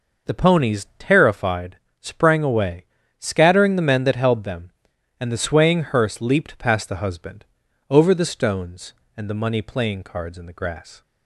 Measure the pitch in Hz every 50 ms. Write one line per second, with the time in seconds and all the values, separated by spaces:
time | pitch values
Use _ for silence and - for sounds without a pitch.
0 | _ _ _ _ _ - 110 - 156 180 185 170 135 113 104 101 - _ _ _
1 | - - 196 196 160 113 101 - - 92 90 90 90 90 - _ _ _ _ _
2 | _ - - _ - 160 156 156 151 139 120 110 101 90 87 87 _ _ _ _
3 | _ _ _ _ - - - - 156 170 185 196 202 196 190 185 165 147 131 131
4 | 127 135 123 123 131 127 123 107 - 104 90 87 87 87 _ _ _ _ _ _
5 | _ _ _ _ 127 120 117 110 - - 147 151 156 165 170 170 147 - - 127
6 | 110 101 - - 117 120 135 160 - - - _ - 123 110 101 - - 101 92
7 | 107 98 87 85 - 87 98 104 _ _ _ _ _ _ _ _ _ _ 139 147
8 | 160 185 190 165 175 - - _ - 110 98 95 90 87 87 92 - - _ _
9 | _ _ _ - 107 101 104 107 113 113 113 110 101 - - 131 120 110 101 95
10 | 92 - - 90 85 85 87 90 85 85 90 - 92 87 82 80 - - - -
11 | _ _ _ _ _